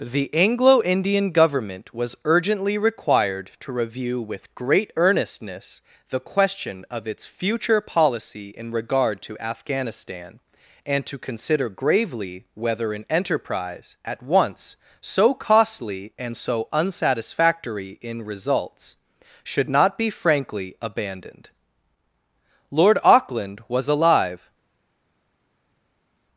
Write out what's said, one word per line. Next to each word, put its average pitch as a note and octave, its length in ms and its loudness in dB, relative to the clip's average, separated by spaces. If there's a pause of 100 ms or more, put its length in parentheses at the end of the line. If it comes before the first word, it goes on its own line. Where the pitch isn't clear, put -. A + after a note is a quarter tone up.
The B2+ 320 -2
Anglo A#3+ 480 4
Indian F#3+ 480 0
Government C#3 640 2
was A#2+ 220 -4 (100)
urgently F#3+ 500 2
required A#2+ 840 0
to - 120 -12
review B2 480 -4
with G#2 360 -10
great D#3 400 0
earnestness B2 840 -2 (300)
the C3 100 -2
question A#2+ 680 -2
of A2+ 180 -8
its G#2+ 200 -8
future G#3+ 540 -2
policy A#2 760 0
in A#2 140 -10
regard A#2 500 0
to - 160 -8
Afghanistan, A2+ 1040 -8 (480)
and C#3+ 180 -2
to C3+ 140 -6
consider C3 500 -2
gravely B2+ 760 -2 (100)
whether A2 380 -2
an G#2 180 -10
enterprise A#2 920 -4
at B2 200 -10
once C3 520 0 (260)
so A#3+ 340 2
costly A2 840 0
and A#2+ 180 -6
so A#2 380 -2
unsatisfactory C#3+ 1300 -2
in A#2 220 -8
results G#2 720 -4 (480)
should C3 260 -2
not D3+ 300 4
be A3+ 100 0
frankly C3 720 -2
abandoned. G2+ 720 -8 (1200)
Lord F#3 320 6
Auckland A#2+ 640 4
was B2 200 -2
alive D3 600 2 (1900)